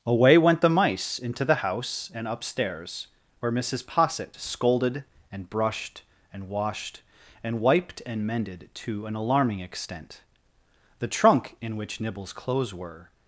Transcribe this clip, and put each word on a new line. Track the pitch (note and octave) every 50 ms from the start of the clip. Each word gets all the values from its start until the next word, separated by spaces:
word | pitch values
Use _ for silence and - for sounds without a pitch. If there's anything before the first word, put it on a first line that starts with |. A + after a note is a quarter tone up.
| _
Away | B2 A#2+ A2+ B2+ C3 D#3 E3+
went | D#3+ E3+ E3 D#3+
the | - E3
mice | E3 F3 G3+ C#3 F#2+ - - - - -
into | B2 A#2+ A#2+ - C#3
the | B2+ D3+ -
house | - F#2+ F#2 A#2 B2 - - - - - -
and | A#2 A2+
upstairs, | A2 A#2 A#2 - - - - A#2 F#2+ E2+ D#2 E2+ - - - - _ _ _ _ _ _ _
where | - A#2+
Missus | A#2 B2 A#2+ - - A#2+ -
Posset | - - E3 E3 D3 - - G#2 - -
scolded, | - - - - - - B2 B2 B2 B2 B2+ B2 - - _ _ _ _ _
and | - G2 F2+ F2
brushed, | - A2 A2 A2 G#2+ - - - _ - _ _ _ _ _ _
and | - G2 G2 F#2
washed, | G2+ G#2 G#2 G#2+ G#2 - - - - - _ _ _ _ - - - _
and | - A2+ A#2 A2+
wiped | G#2+ B2+ D3 F3+ F3+ - - - -
and | B2+ A2+ A2 G#2
mended | G#2+ A#2 A#2 G#2+ F#2+ F#2 E2+ - - _
to | - - A#2+ G#2+ G#2 G#2
an | G#2+ A2
alarming | A2 A2 A#2 C3 C#3 C3+ A#2 G#2 F#2+
extent. | F2+ F2 - - - - F#2 D#2+ - _ - - _ _ _ _ _ _ _ _ _ _ _ _ _ _ _ _
The | B2 A2+
trunk | - - - A3+ F#3 B2+ - - - _
in | A#2 A2+ A2
which | G#2+ G#2 G2+ - -
Nibble's | G#2+ A2+ G2 G2+ F#2+ F2+
clothes | - - - - B2+ C3+ C3 G#2+
were | F#2+ F2 F2+ E2+ D#2+ E2 F2 _ _ _ _